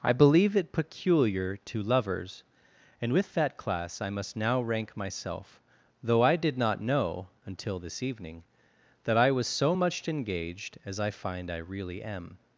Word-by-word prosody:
I 120 Hz, -, +5 dB
believe 160 Hz, -, +7 dB
it 190 Hz, -5 st, +2 dB
peculiar 120 Hz, -, +1 dB
to 105 Hz, +3 st, -6 dB
lovers; 100 Hz, -5 st, -1 dB, 0.6 s
and 120 Hz, +1 st, -1 dB
with 190 Hz, +4 st, +2 dB
that 155 Hz, -6 st, +1 dB
class 85 Hz, -2 st, -4 dB
I 100 Hz, -, -2 dB
must 100 Hz, +3 st, -6 dB
now 120 Hz, +3 st, +1 dB
rank 115 Hz, -2 st, -3 dB
myself, 100 Hz, -2 st, -7 dB, 0.4 s
though 115 Hz, 0 st, +4 dB
I 130 Hz, +6 st, +7 dB
did 160 Hz, -6 st, 0 dB
not 110 Hz, -5 st, +1 dB
know, 110 Hz, -7 st, -1 dB, 0.2 s
until 95 Hz, 0 st, -6 dB
this 85 Hz, +7 st, -8 dB
evening, 85 Hz, -11 st, -7 dB, 0.6 s
that 115 Hz, -1 st, +3 dB
I 125 Hz, +3 st, +7 dB
was 125 Hz, -3 st, +1 dB
so 140 Hz, +8 st, +2 dB
much 180 Hz, -2 st, 0 dB
engaged 100 Hz, -, -5 dB
as 100 Hz, 0 st, -7 dB
I 105 Hz, 0 st, 0 dB
find 90 Hz, -3 st, -7 dB
I 85 Hz, -, -4 dB
really 95 Hz, +3 st, -8 dB
am. 100 Hz, -5 st, -10 dB
110 Hz, 165 wpm, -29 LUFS, 95-130 Hz, 0.6 s, believe